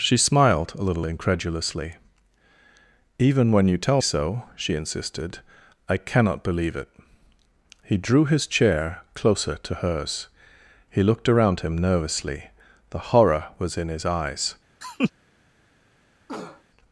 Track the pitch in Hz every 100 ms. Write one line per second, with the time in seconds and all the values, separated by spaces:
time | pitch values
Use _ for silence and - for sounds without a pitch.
0 | - 123 - 143 135 80 82 - 95 85
1 | 82 82 - 87 90 82 - 85 78 -
2 | _ _ _ _ _ _ _ _ _ _
3 | _ - 127 135 117 104 95 90 - 139
4 | - 76 76 117 - - - 78 78 -
5 | - - 82 - _ - _ _ - 95
6 | - 127 107 73 - 85 82 69 - -
7 | _ _ _ _ _ _ _ - - 101
8 | 92 131 147 151 - - 117 78 80 -
9 | _ - 113 101 - 73 - - 90 80
10 | 73 - - _ - _ _ _ _ -
11 | 98 113 - 117 107 90 80 82 90 90
12 | 78 - 78 69 - _ _ _ _ -
13 | - 123 101 76 - - 87 - 82 80
14 | 87 85 73 67 - - _ _ - -
15 | 254 _ _ _ _ _ _ _ _ _
16 | _ _ _ 254 - - _ _ _